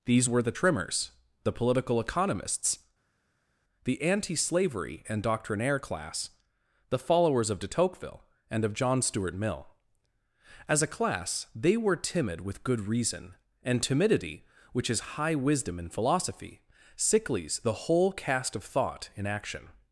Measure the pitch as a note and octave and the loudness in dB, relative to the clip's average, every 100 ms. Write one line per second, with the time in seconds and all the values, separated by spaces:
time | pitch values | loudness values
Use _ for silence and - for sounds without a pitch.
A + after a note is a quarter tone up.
0 | - B2 B2+ A#2+ A#2 - F#3 B2+ E2 - | 6 4 6 2 2 2 2 2 0 -4
1 | - _ _ _ A2 G2 A#2+ B2+ B2 A#2 | -6 _ _ _ -4 0 2 2 2 0
2 | A2 E3+ F#3+ G#2 - - - - _ _ | 0 0 0 -2 -4 -2 -2 -4 _ _
3 | _ _ _ _ _ _ _ _ - B2+ | _ _ _ _ _ _ _ _ -4 0
4 | D#3+ G3+ G3 D3+ - E3+ F#3+ G#2+ B1+ D#2 | 0 0 0 -4 0 2 2 -2 -6 -8
5 | - G#2+ A2 A2 - G#2 B2 C#3+ - D#2+ | -4 0 0 -2 -2 -2 0 -2 -4 -8
6 | D2+ - - _ _ _ _ _ _ B2+ | -6 -8 -10 _ _ _ _ _ _ -4
7 | - E3+ E3+ B2+ A2 F#2+ G2 - F3+ F3+ | 2 4 6 4 2 -2 -2 0 0 0
8 | - - _ _ _ A2+ G#2+ G2+ B2+ C3 | -14 -14 _ _ _ -2 -2 0 2 2
9 | - A2+ F#2 F2 G#2+ C#2+ - _ _ _ | 0 -2 -2 -2 -4 -4 -10 _ _ _
10 | _ _ _ _ - - - D3+ D3+ - | _ _ _ _ -20 -18 -2 0 0 0
11 | A3+ G2 - - - A2+ C#3+ A3+ G#3+ E3+ | -2 0 -4 -6 -8 0 2 4 2 0
12 | - F3+ A2+ E2+ F#2+ - - A#2+ G2 A#2 | 0 0 -2 -2 -6 -4 -2 0 0 0
13 | A2+ D#2+ E2 - _ _ B2+ B2 - C#3 | 0 -4 -12 -20 _ _ -2 0 2 4
14 | G#3+ G3+ E2 D2+ _ _ - B2+ A#2+ A2 | 4 4 0 -12 _ _ -6 -4 0 -2
15 | - - D#3 D#3 C3 D3 G2 F2 E2+ - | -2 -4 -2 0 2 0 -2 -6 -6 0
16 | A#2+ F3 - - F2 - _ _ - - | 2 2 0 -8 -14 -18 _ _ -20 -4
17 | - A3 A3 A2 D2+ - A#2 G#2 - E3+ | 2 2 2 -2 -2 -2 -2 -2 2 4
18 | F#3+ F#3+ - C3 B2+ G#2+ - C3+ G2+ D2 | 4 0 -2 -2 -2 -8 -4 -2 -2 -4
19 | - - G2+ G#2 - D2+ - - _ | -14 -6 -4 -4 -6 -12 -14 -20 _